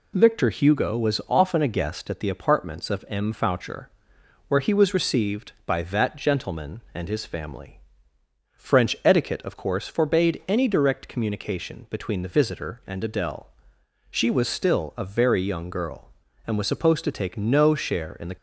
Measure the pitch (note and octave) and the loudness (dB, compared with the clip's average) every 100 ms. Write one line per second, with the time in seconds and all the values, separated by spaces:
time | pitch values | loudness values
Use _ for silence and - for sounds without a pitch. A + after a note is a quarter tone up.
0 | _ - A3+ A3+ A#2+ - C#3+ C#3+ F2+ A2+ | _ 4 4 4 0 4 4 4 0 0
1 | A2 G#2 - B2+ F#3 D#3+ C#3+ G2 D2+ - | 0 -2 0 2 2 2 2 0 -2 -4
2 | - G2 G2+ F#2 - D3+ - D2+ - G2 | -8 -4 -4 -2 0 0 0 -10 -6 -6
3 | - G2+ G#2 G#2+ G#2 F2+ - - - _ | -4 -4 -4 0 0 0 -6 -12 -14 _
4 | _ _ _ _ _ C#3 C3 G3+ G3 F#3+ | _ _ _ _ _ 0 2 4 4 4
5 | - B2+ G#2 G2+ - _ - E2+ F2 G2+ | 0 0 0 -4 -10 _ -2 -2 0 0
6 | A#2 - - C#3 - D#2+ D2 F#2+ - F2+ | 0 0 0 0 -2 -6 -8 -12 -12 -10
7 | F2 G#2+ - E2 D2+ B1+ C#2+ - - _ | -6 -6 -6 -8 -8 -12 -16 -20 -20 _
8 | _ _ _ _ _ _ - C3 A2+ - | _ _ _ _ _ _ 2 4 4 2
9 | D#3+ F3+ - E2 - - G2+ F#2 - - | 4 4 2 -6 -6 -6 -4 -4 -4 -2
10 | D3+ D#3+ E3+ E3 - A3 B3+ F#3+ C#3 C3 | 2 2 2 -2 -2 0 2 2 2 0
11 | - B2+ A2 G2+ - F2+ - - - G#2+ | -6 -4 -2 -4 -6 -6 -8 -14 -10 -8
12 | - G2 F2+ D3+ C3 F2 D#2+ A2 - F#2+ | -4 -4 0 2 0 -2 -8 -10 -10 -6
13 | A2 G#2 E2 - - _ - _ _ _ | -4 -4 -4 -6 -14 _ -20 _ _ _
14 | _ - A#3 D#3 A#2+ - F#3 B2 D#2 - | _ -2 0 0 0 -2 0 0 -2 -8
15 | G2 G#2 B2 G2+ F#2+ F2 F2 F2 E2+ C#2 | -4 2 2 2 0 -4 -6 -6 -6 -8
16 | - _ _ _ - A2 - C#3 E3 D#3+ | -18 _ _ _ -4 -2 -2 0 2 2
17 | - - F#2+ - G#2 C#3+ D3+ D3+ - F#2 | -2 -4 -4 -2 0 4 4 2 -2 -4
18 | D#2+ - F2 F#2 | -4 -8 -10 -8